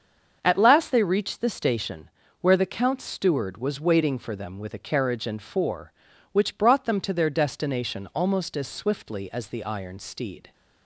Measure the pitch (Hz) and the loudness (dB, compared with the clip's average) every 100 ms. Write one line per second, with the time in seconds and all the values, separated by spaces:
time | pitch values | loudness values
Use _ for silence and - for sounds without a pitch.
0 | _ _ _ _ 170 185 226 302 - 247 | _ _ _ _ 0 4 6 6 4 2
1 | 185 190 202 - 233 - 143 117 - 82 | 2 0 -2 -4 -4 0 0 0 -4 -10
2 | 80 _ _ _ 180 185 185 - 254 262 | -14 _ _ _ 4 4 2 0 -2 -2
3 | - - 190 143 95 92 131 139 160 165 | -8 -2 2 2 -2 -4 -6 -2 2 4
4 | 151 127 - 101 95 98 104 104 - 147 | 4 -2 -6 -8 -8 -8 -8 -10 -2 0
5 | 131 120 117 107 - 190 151 82 82 _ | 0 -2 -4 -6 -4 -2 -2 -4 -12 _
6 | _ _ _ 196 208 - 220 269 - 202 | _ _ _ 0 0 2 4 4 2 -2
7 | - 170 156 147 147 - 143 127 120 98 | -2 0 0 2 0 0 -2 -2 -4 -8
8 | 98 - 185 190 170 143 139 - 208 214 | -6 -2 0 0 -2 -6 -8 -4 -2 -4
9 | - 101 98 123 110 117 98 107 92 95 | -6 -8 -6 -8 -6 -6 -4 -6 -6 -10
10 | - - 113 87 - _ _ _ | -14 -8 -8 -8 -18 _ _ _